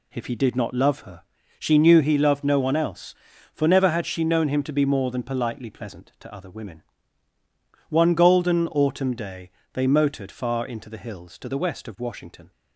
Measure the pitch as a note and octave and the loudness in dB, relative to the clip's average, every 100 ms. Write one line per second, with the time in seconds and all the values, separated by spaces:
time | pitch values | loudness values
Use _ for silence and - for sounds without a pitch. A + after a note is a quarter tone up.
0 | _ A#2+ - A#2 C3+ B2 A#2 B2 C#3 C#3 | _ -12 -8 0 0 0 -2 2 0 0
1 | - F2 _ _ _ _ - D3+ D#3+ E3+ | -10 -20 _ _ _ _ 2 6 8 6
2 | C#3+ D3 D3 C#3+ C#3+ C#3+ C3 D3 C3+ F2 | 6 2 2 2 0 0 0 -2 -4 -6
3 | - - _ - _ - D#3 F#3 F3+ E3 | -18 -20 _ -20 _ -2 4 4 4 0
4 | E3+ - D#3+ E3 D3+ D3 C#3+ C#3 C#3 C#3 | -4 -2 0 2 2 0 -2 0 2 2
5 | C3 B2 A#2+ C3 A#2+ A#2 A#2+ - G#2 F2+ | 0 -4 -4 -2 -2 -4 -12 -12 -12 -12
6 | - _ - G2+ F#2 G2+ G#2 D#2+ _ _ | -20 _ -16 -14 -14 -12 -12 -12 _ _
7 | _ _ _ _ _ _ _ _ _ D#3 | _ _ _ _ _ _ _ _ _ 2
8 | E3+ E3+ F3 F#3 F3+ E3+ E3+ D3 C#3 - | 2 6 4 4 2 0 0 0 0 0
9 | C3+ A2+ G2+ F#2 F2+ _ _ - C3 D3+ | -4 -4 -8 -10 -16 _ _ -4 0 2
10 | D3+ - G2 - A#2+ A#2 A#2 A#2 G#2+ G#2+ | 2 -2 -14 -8 -4 -4 -4 -10 -12 -12
11 | A2+ F#2+ F2+ - B2+ C#3 E3+ - - G#2 | -10 -12 -14 -14 -8 -4 -4 -6 -14 -8
12 | A#2+ - F2 - F2+ _ _ | -8 -8 -18 -20 -20 _ _